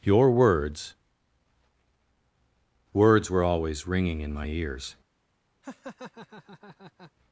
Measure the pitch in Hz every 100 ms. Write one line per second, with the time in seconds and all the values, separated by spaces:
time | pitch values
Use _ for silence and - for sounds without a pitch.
0 | 101 104 135 120 123 82 76 76 - _
1 | _ _ _ _ _ _ _ _ _ _
2 | _ _ _ _ _ _ _ _ _ 101
3 | 110 110 - 92 87 87 80 76 87 92
4 | 92 78 73 73 73 80 78 67 - -
5 | _ _ _ _ _ _ - - 269 -
6 | 247 - - 214 _ 190 202 - 190 _
7 | 170 _ _